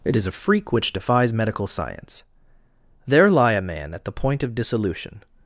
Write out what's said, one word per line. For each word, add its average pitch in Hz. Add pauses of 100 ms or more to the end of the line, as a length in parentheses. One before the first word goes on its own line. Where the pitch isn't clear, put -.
It 104
is 101
a 92
freak 202
which 117
defies 123
medical 110
science. - (800)
There 156
lie 123
a 101
man 80
at 82
the 98
point 135
of 120
dissolution. 110 (220)